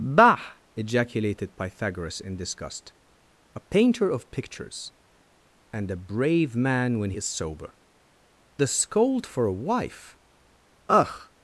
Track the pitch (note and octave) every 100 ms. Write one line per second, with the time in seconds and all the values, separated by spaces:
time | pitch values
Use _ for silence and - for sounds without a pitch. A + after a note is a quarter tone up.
0 | C3 D3+ A#3 G3+ - - _ - A2 A#2+
1 | A#2+ A2+ G#2+ G2 F#2 - F#2 - G#2 F2+
2 | D#2+ - G2 F#2 F2+ - D2 - - _
3 | _ _ _ _ _ - _ G#3 B3 A#3
4 | F#3+ C3 - - - - - - - _
5 | _ _ _ _ _ _ _ A2 G2 F2+
6 | F#2 G#2 C#3+ E3+ D3+ A#2 C3 B2+ B2 A#2
7 | G2+ F#2+ - - E2 D#2 - _ _ _
8 | _ _ _ _ _ - C#3 - - G#3
9 | B3 C4 - - A2 F#2 D3 A#3+ C#2+ -
10 | - - _ _ _ _ _ _ - G#3
11 | C#3 - - _